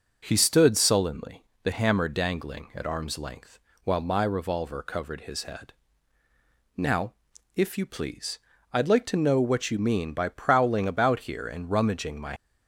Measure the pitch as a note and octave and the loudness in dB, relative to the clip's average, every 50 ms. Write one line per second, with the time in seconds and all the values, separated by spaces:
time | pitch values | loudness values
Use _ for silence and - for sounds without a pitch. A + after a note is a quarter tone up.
0 | _ _ _ _ - - A2+ G#2+ - - - D#3+ E3 C3+ A2 - - - A2 G2 | _ _ _ _ -4 0 2 2 2 4 6 8 8 8 6 4 4 4 4 4
1 | F#2 E2 C#2+ - - - - - _ _ _ _ _ F#2+ F#2 - A2 A2 G#2+ F#2+ | 2 0 -4 -8 -12 -14 -16 -20 _ _ _ _ _ -6 -2 0 2 2 2 2
2 | E2+ D#2+ D2 - F2 F2+ F2+ D#2+ D2+ C#2+ C2+ D2 D2 - - - D2 D2+ D#2+ D#2+ | 0 0 0 -2 -2 -2 -2 -4 -8 -10 -12 -12 -14 -14 -12 -8 -6 -4 -4 -4
3 | D#2+ D2+ - D#2+ C#2+ C2+ B1 - - - - _ _ _ _ _ _ G2 F#2 E2+ | -6 -6 -8 -8 -8 -10 -10 -12 -18 -20 -20 _ _ _ _ _ _ 0 0 0
4 | E2 F2 F#2 G2+ G#2+ G#2+ G2 F#2 D#2+ F#2 F2 E2+ E2 D2+ C#2+ C#2 - - - F2 | 0 0 0 0 0 0 0 -2 -2 -2 -2 -2 -4 -6 -8 -10 -10 -6 -6 -6
5 | D#2 - D#2 C#2+ - - D2 - - - C#2 - - - _ _ _ _ _ _ | -6 -6 -10 -10 -10 -10 -10 -10 -10 -10 -12 -14 -16 -20 _ _ _ _ _ _
6 | _ _ _ _ _ _ _ _ _ _ _ _ _ _ _ - F2+ D3 G#2+ E2+ | _ _ _ _ _ _ _ _ _ _ _ _ _ _ _ -4 0 0 0 0
7 | F#2+ A#2+ _ _ _ _ _ - _ _ _ - F#3+ - - - F#3 - - - | -2 -4 _ _ _ _ _ -20 _ _ _ -2 -2 -2 -2 -6 -6 -6 -6 -6
8 | E2 C2+ - - - - - - _ _ _ _ _ _ - B2 C3 D#3+ A3 B3 | -6 -6 -6 -8 -10 -10 -10 -10 _ _ _ _ _ _ -2 0 4 4 4 2
9 | A#3+ - - F3 D#3 D3 C#3 C3 B2+ A#2+ B2+ B2 - - A2+ G2+ G2+ A#2 A2+ F#2+ | 2 0 -2 2 2 4 4 4 2 2 0 -2 0 -2 -2 0 2 2 2 0
10 | E2 D#2+ D2+ F2 F2+ F2+ - - - - C3 B2+ B2+ B2 A#2 G#2 F#2+ F#2+ F2 G#2 | -2 -2 -2 -4 -4 -4 -4 -2 4 4 6 6 6 4 2 0 0 0 2 2
11 | A#2 C3 B2 A2+ - - - - C2 A1+ B1+ F2 F2 E2+ G2 G#2+ A2+ G#2+ G2 E2+ | 2 2 2 0 -4 -10 -8 -8 -8 -8 -8 -8 -4 0 2 2 2 2 0 -2
12 | - D#2+ D2+ D2 C#2+ C#2+ C#2+ - _ _ _ _ _ | -6 -8 -8 -8 -10 -10 -12 -12 _ _ _ _ _